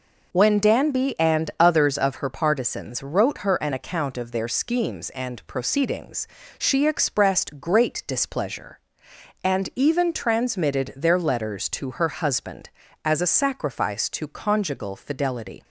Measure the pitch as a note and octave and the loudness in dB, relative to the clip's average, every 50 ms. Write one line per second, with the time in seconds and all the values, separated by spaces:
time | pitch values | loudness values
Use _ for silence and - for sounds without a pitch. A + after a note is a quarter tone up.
0 | _ _ _ _ _ _ - F3+ G#3 G#3+ G#3 G#3 - G#3 A3 B3 C#4+ D#4 B3 B3+ | _ _ _ _ _ _ 4 4 6 6 6 6 6 6 6 6 2 2 2 0
1 | C4 C#4 - - E3 D#3+ D#3+ D#3 D#3+ D#3 - - E3+ F3 D#3+ D#3+ D3 C#3+ C3+ - | 0 0 0 2 2 2 2 2 0 -4 2 4 4 6 6 6 4 4 2 0
2 | A#2 C#3 - - - C3 - - E3 D3+ D3+ C#3 A#2+ - - G#2+ F2 G2 A#2+ - | 0 -2 -2 -2 -6 -6 -4 0 0 0 0 0 -2 -4 -6 -6 -8 -8 -10 -10
3 | C#3 C#3 D3 F#3+ A3+ C#4+ C#4+ - - G3 F#3 - - D3 C#3 B2+ - - - E3+ | -8 0 2 4 4 4 2 -2 0 0 0 2 0 -2 -2 -4 -6 -4 -4 -2
4 | D3+ C#3 C3 B2+ A#2+ A#2 A#2+ A#2 A2+ A#2+ - - - - A#3 B3 A3 C3 G2+ E2+ | -2 -2 -2 -4 -6 -2 -2 -2 -2 -2 -2 -4 -4 -2 -2 0 0 -2 -4 -6
5 | - - - B2+ C3 B2+ B2 A#2 - - - C3+ A#2+ - - C#3+ - - A2 E2+ | -10 -10 -8 -6 -6 -6 -6 -10 -12 -8 -6 -6 -4 -2 0 0 0 0 -2 -6
6 | - - - - - - - - - - - _ - - - C4+ C#4+ D4+ D4+ - | -6 -10 -8 -10 -10 -10 -14 -20 -20 -20 -12 _ -2 0 2 2 2 2 0 0
7 | - - _ G#3+ G3+ G3 F#3+ - - - D3+ C#3 - D#3+ F3+ A3+ B3 - - - | -4 -2 _ 4 4 4 4 0 -2 -4 -10 -10 -2 2 4 4 4 2 -2 -10
8 | _ - C3+ A#2 - - - B2+ G2+ G2+ - - - - - _ _ _ _ _ | _ -6 -4 -4 -4 -4 -2 -4 -4 -4 -6 -10 -12 -16 -20 _ _ _ _ _
9 | _ - - - - - _ _ - F#3 F#3+ F#3+ G3 - _ A#3+ C4 D4+ D#4 E4+ | _ -20 -20 -20 -20 -20 _ _ -2 0 0 0 -2 -4 _ 2 2 4 4 4
10 | F4 F4 D#4+ - - A#3 A3 A3+ B3 A#3+ - F#3+ E3 D3 C3 C3+ C3+ C3+ - C3+ | 2 2 0 -2 0 0 0 2 0 -2 0 0 0 2 2 0 -2 -2 -6 -2
11 | D3 E3 F3 F3+ F3 D3+ B2+ A#2 A2 A2 G#2 F#2 - - - - C#3+ C3 - - | 2 2 2 4 2 0 0 0 -2 -4 -4 -4 -4 -4 -4 -4 -6 -8 -2 -2
12 | E3+ D#3 - - E3+ D3 C3 - _ - D#2 - - - _ _ - _ _ _ | -2 -2 -2 -2 -2 0 -2 -2 _ -8 -12 -12 -16 -18 _ _ -20 _ _ _
13 | _ D#3 D#3 D3 F3 F3 - - C#4 C#4 C4 _ - C#3 - - A2 G#2 G2+ - | _ 0 0 2 0 0 2 2 0 0 -2 _ -4 -4 -2 -2 -4 -4 -2 -4
14 | - - - - D3+ C#3+ _ - - G#3+ G#3 G#3+ G3 - C#3 - A2 G2+ G2 - | -6 -6 -4 -6 -8 -8 _ -6 0 0 2 2 0 -2 -4 -6 -6 -8 -8 -10
15 | - - - C3 C#3+ C3+ B2+ A#2+ A2 G2+ E2+ - _ _ | -8 -8 -4 -2 -2 -2 -2 -4 -8 -10 -12 -14 _ _